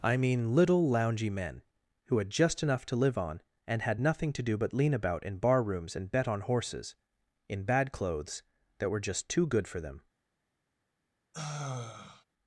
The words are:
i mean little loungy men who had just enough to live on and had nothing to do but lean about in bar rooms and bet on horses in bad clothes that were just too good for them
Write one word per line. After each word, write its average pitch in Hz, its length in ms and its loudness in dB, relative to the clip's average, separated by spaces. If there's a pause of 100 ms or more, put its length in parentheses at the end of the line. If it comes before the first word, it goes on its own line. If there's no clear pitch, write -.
i 120 140 2
mean 123 380 2
little 175 340 6
loungy 113 420 2
men 85 300 -6 (440)
who 123 120 2
had 101 140 0
just 160 320 2
enough 135 240 0
to - 80 -4
live 123 240 4
on 82 220 -6 (260)
and 113 160 -2
had 110 180 -2
nothing 151 340 0
to 127 100 -4
do 110 140 2
but 107 160 0
lean 143 200 4
about 92 320 0
in 95 120 -6
bar 127 240 4
rooms 92 340 -4
and 95 160 -6
bet 127 160 0
on 104 140 -2
horses 110 540 -2 (540)
in 98 140 -4
bad 131 280 2
clothes 82 520 -4 (360)
that 101 120 0
were 107 100 0
just - 260 -6
too 175 180 2
good 113 220 0
for 87 140 -8
them 71 220 -12 (2500)